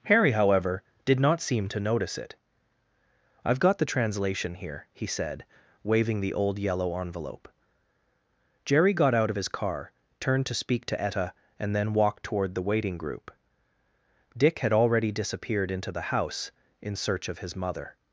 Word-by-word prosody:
Harry, 220 Hz, -, +7 dB
however, 95 Hz, -3 st, +3 dB, 0.2 s
did 135 Hz, 0 st, +5 dB
not 160 Hz, +5 st, +4 dB
seem 115 Hz, -10 st, 0 dB
to 105 Hz, -, -3 dB
notice 110 Hz, +3 st, -1 dB
it. -, -, -10 dB, 1.1 s
"I've 125 Hz, +2 st, +2 dB
got 190 Hz, +5 st, +5 dB
the 155 Hz, -, +2 dB
translation 100 Hz, -, -1 dB
here," 75 Hz, -5 st, -10 dB
he -, -, -7 dB
said, -, -, -4 dB, 0.4 s
waving 110 Hz, 0 st, +2 dB
the 95 Hz, 0 st, -2 dB
old 100 Hz, -1 st, 0 dB
yellow 90 Hz, -3 st, -1 dB
envelope. 85 Hz, -3 st, -8 dB, 1.2 s
Jerry 165 Hz, +8 st, +6 dB
got 145 Hz, -8 st, +4 dB
out 110 Hz, -2 st, +3 dB
of 105 Hz, -, -2 dB
his 100 Hz, -2 st, -1 dB
car, -, -, -5 dB, 0.3 s
turned 130 Hz, 0 st, +1 dB
to 125 Hz, -, -3 dB
speak 120 Hz, 0 st, -1 dB
to -, -, -2 dB
Etta 100 Hz, -3 st, -2 dB, 0.2 s
and 105 Hz, 0 st, -3 dB
then 105 Hz, +1 st, 0 dB
walked 105 Hz, -1 st, +2 dB
toward 95 Hz, -4 st, -2 dB
the 90 Hz, +2 st, -2 dB
waiting 105 Hz, -4 st, 0 dB
group. 80 Hz, -2 st, -8 dB, 1.1 s
Dick 155 Hz, +4 st, +4 dB
had 110 Hz, -4 st, +1 dB
already 115 Hz, 0 st, +4 dB
disappeared 105 Hz, -1 st, -2 dB
into 95 Hz, 0 st, -4 dB
the -, -, -5 dB
house -, -, -2 dB, 0.3 s
in 105 Hz, -1 st, -6 dB
search -, -, -2 dB
of -, -, -7 dB
his 90 Hz, -1 st, -8 dB
mother. 90 Hz, -1 st, -6 dB
105 Hz, 165 wpm, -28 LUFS, 95-120 Hz, 1.2 s, Harry